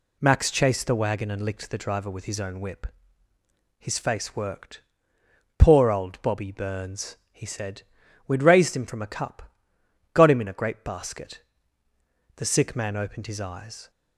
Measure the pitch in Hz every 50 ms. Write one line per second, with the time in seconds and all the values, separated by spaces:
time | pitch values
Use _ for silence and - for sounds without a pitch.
0 | _ _ _ _ 143 139 131 - - - - - 143 135 123 - - - 123 110
1 | 110 104 107 101 107 104 101 98 104 107 104 - - - - 107 - 110 101 101
2 | 101 104 92 95 - - 104 101 101 92 92 95 98 95 87 _ - - _ _
3 | _ _ _ _ _ _ _ _ _ _ _ _ _ _ _ _ - - - -
4 | - 127 113 98 - - _ 117 104 98 95 _ - _ - - _ _ _ _
5 | _ _ _ _ _ _ _ _ _ _ _ _ - 165 156 143 127 113 104 98
6 | 95 92 95 - - 120 104 98 107 98 98 - 104 98 95 92 95 92 95 101
7 | - - - _ _ _ _ _ 110 98 - - 104 98 98 - _ _ _ _
8 | _ _ _ _ _ - 135 131 135 165 175 185 170 - - 139 117 - - 110
9 | 107 - - - 143 - - - - - _ _ _ _ _ _ _ _ _ _
10 | _ _ _ - 165 156 139 120 110 98 95 - 113 113 113 _ _ 113 98 90
11 | - - - - - - - - _ _ _ _ _ _ _ _ _ _ _ _
12 | _ _ _ _ _ _ _ - - - - 151 139 - - 123 113 104 101 104
13 | 104 98 - 120 104 - 107 101 101 92 87 92 104 110 - - - _ _ _
14 | _ _ _